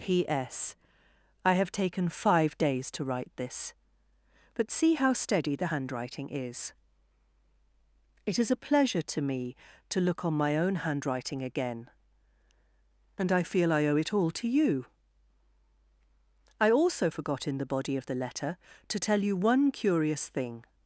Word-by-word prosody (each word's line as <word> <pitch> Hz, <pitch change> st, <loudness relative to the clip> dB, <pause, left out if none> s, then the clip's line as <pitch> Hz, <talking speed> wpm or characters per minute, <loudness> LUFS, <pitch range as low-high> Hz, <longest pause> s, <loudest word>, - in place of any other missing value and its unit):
P 180 Hz, -2 st, +1 dB
S 135 Hz, -4 st, -3 dB, 0.7 s
I 185 Hz, -, +7 dB
have 185 Hz, 0 st, +2 dB
taken 185 Hz, -2 st, -1 dB
five 165 Hz, -4 st, +3 dB
days 135 Hz, -4 st, 0 dB
to -, -, -5 dB
write 125 Hz, -2 st, -4 dB
this 125 Hz, 0 st, -7 dB, 0.8 s
but 230 Hz, -2 st, -1 dB
see 325 Hz, 0 st, +4 dB
how 265 Hz, -3 st, +4 dB
steady 165 Hz, -, 0 dB
the 165 Hz, +2 st, -2 dB
handwriting 135 Hz, -1 st, -5 dB
is. 125 Hz, -4 st, -6 dB, 1.5 s
It 210 Hz, +2 st, -1 dB
is 235 Hz, +2 st, +2 dB
a 255 Hz, -, +1 dB
pleasure 270 Hz, -, +3 dB
to 155 Hz, -, -4 dB
me 130 Hz, -2 st, -3 dB, 0.4 s
to 190 Hz, -, +1 dB
look 180 Hz, 0 st, 0 dB
on 165 Hz, -, +1 dB
my 150 Hz, 0 st, +2 dB
own 185 Hz, +4 st, +1 dB
handwriting 140 Hz, -4 st, -3 dB
again. 125 Hz, -3 st, -5 dB, 1.3 s
And 190 Hz, -1 st, 0 dB
I 180 Hz, -1 st, +4 dB
feel 170 Hz, -1 st, +2 dB
I 150 Hz, -1 st, +4 dB
owe 145 Hz, 0 st, +3 dB
it 160 Hz, +6 st, 0 dB
all 185 Hz, -6 st, +3 dB
to 235 Hz, +7 st, -3 dB
you! 240 Hz, -, +2 dB, 1.7 s
I 215 Hz, 0 st, +6 dB
also 255 Hz, -, +4 dB
forgot 150 Hz, -4 st, -5 dB
in 140 Hz, -2 st, -2 dB
the 140 Hz, -1 st, -6 dB
body 135 Hz, 0 st, -1 dB
of 130 Hz, -, -6 dB
the 135 Hz, -, -4 dB
letter 135 Hz, +6 st, -4 dB, 0.3 s
to 210 Hz, -, -2 dB
tell 205 Hz, +2 st, +2 dB
you 200 Hz, 0 st, +1 dB
one 250 Hz, +9 st, +4 dB
curious 160 Hz, -, 0 dB
thing. 120 Hz, -3 st, -6 dB
160 Hz, 155 wpm, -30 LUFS, 135-195 Hz, 1.7 s, I